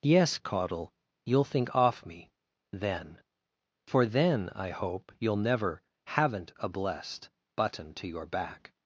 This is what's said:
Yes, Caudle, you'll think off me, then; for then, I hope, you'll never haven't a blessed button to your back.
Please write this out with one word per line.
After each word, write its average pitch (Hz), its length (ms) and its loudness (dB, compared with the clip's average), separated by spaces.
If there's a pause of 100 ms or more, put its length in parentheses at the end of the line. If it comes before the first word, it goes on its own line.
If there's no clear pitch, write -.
Yes, 160 360 6
Caudle, 87 520 -4 (340)
you'll 131 180 4
think 127 320 -2
off 123 320 4
me, 85 240 -16 (400)
then; 90 500 -4 (640)
for 131 200 4
then, 127 500 2
I 95 140 -6
hope, 90 500 -6
you'll 107 180 0
never 107 460 0 (240)
haven't 113 520 0
a 107 80 -4
blessed 95 640 -6 (260)
button 80 380 -2
to - 140 -8
your 82 180 -6
back. 85 480 -6 (120)